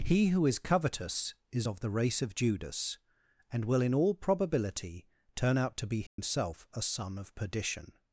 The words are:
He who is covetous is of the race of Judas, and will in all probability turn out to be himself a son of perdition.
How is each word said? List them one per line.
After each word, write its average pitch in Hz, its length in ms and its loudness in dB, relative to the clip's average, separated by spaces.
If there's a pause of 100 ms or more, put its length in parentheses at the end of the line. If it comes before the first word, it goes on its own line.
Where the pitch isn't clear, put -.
He 202 240 4
who 180 180 4
is 131 140 4
covetous - 760 0 (160)
is 117 160 0
of 107 160 -4
the 110 100 -2
race 117 300 2
of 113 120 -4
Judas, 95 640 -2 (540)
and 117 140 -2
will 127 160 2
in 123 120 2
all 175 220 2
probability 120 920 -2 (280)
turn 127 220 2
out 131 200 -2
to 117 100 -6
be 110 140 -2
himself - 720 -4
a 110 80 -4
son 95 380 -2
of - 160 -14
perdition. - 580 -6 (200)